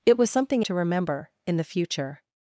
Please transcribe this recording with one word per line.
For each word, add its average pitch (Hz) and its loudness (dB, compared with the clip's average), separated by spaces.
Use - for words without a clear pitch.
It 233 6
was 233 2
something 262 0
to 196 -2
remember 170 -2
in 175 -2
the 160 -2
future. 147 -6